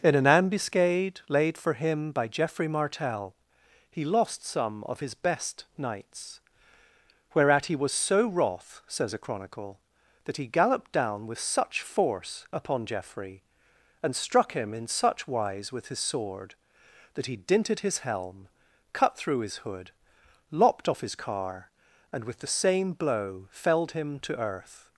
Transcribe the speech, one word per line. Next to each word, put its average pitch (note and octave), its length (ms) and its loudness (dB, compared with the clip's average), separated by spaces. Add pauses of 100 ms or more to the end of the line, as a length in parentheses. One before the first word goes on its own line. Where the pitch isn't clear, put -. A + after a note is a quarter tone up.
In D3+ 120 8
an C3+ 100 6
ambuscade F3+ 920 4 (100)
laid D#3 300 2
for D#3+ 140 0
him D#3 380 -2
by B2+ 160 0
Geoffrey D#3+ 400 -2
Martel D3 680 -2 (520)
he - 160 -6
lost G3+ 400 0
some G#2+ 440 -4
of - 140 -6
his C3+ 140 -6
best - 520 -4 (120)
knights, - 640 -8 (920)
"whereat C#3+ 320 6
he E3+ 100 -2
was C#3 180 0
so G#3+ 360 2
wroth," C#3 580 -2
says A2+ 260 -4
a A2 40 -6
chronicle, G2 600 -8 (460)
"that - 140 -6
he C3 100 -8
galloped F3 460 2
down A2 340 0
with A2+ 100 -8
such - 440 -2
force - 720 -2
upon C3 320 -4
Geoffrey, F#2+ 580 -8 (580)
and C3 140 0
struck - 380 2
him A2 200 -4
in A2+ 140 -8
such - 400 0
wise G#2 460 -4
with A#2+ 160 -10
his C3+ 100 -8
sword G2 560 -6 (600)
that C3 100 -4
he C3 100 -6
dinted G3+ 460 2
his G3 180 -2
helm, F#2+ 480 -6 (460)
cut - 240 2
through C#3+ 220 -2
his G#2+ 180 -6 (100)
hood, F#2 240 -10 (580)
lopped F#3+ 380 4
off D3+ 140 0
his A2+ 140 -8
car, F#2+ 560 -8 (420)
and A#2 100 -6
with A#2 160 -10
the - 80 -10
same F#3+ 460 2
blow G2+ 580 -2
felled E3 400 2
him D3 300 -6
to C#3+ 180 -6
earth. G2 460 -6 (120)